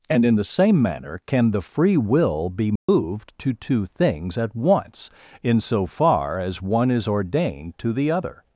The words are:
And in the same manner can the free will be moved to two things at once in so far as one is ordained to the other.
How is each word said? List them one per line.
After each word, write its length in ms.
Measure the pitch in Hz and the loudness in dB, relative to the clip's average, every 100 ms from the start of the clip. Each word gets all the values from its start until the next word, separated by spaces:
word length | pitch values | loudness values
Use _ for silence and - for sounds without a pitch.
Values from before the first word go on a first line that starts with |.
| _ | _
And 160 | 123 | 2
in 100 | 120 | 4
the 80 | 107 | 4
same 380 | 104 - 202 185 | 2 2 4 4
manner 400 | 107 71 69 82 | 2 -2 -10 -14
can 260 | - 123 117 | -2 2 2
the 100 | 101 | 0
free 360 | - - 185 180 | -4 0 2 2
will 520 | 104 143 139 78 87 | 2 2 2 -2 -4
be 220 | 92 107 | -2 -2
moved 640 | 104 - 190 85 104 - - | -2 2 0 0 -8 -12 -6
to 140 | 135 | -6
two 320 | 120 - 120 | -6 -2 -2
things 520 | 95 _ 165 80 90 101 | -2 _ -2 0 -6 -6
at 180 | 113 | -6
once 540 | 113 139 185 - - - _ - - | -2 2 0 0 -20 -20 _ -20 -6
in 200 | 120 117 | 0 0
so 240 | - 110 | 0 -2
far 540 | 90 - 165 98 71 90 | -2 0 2 2 -2 -4
as 220 | 92 90 | -6 -6
one 300 | 95 110 127 | -2 0 2
is 160 | 123 107 | 0 0
ordained 680 | 104 90 123 127 69 82 - | -2 -2 -2 -4 -6 -14 -6
to 160 | 117 | -4
the 180 | 113 147 | -2 -2
other. 320 | 170 82 65 _ | -4 -6 -14 _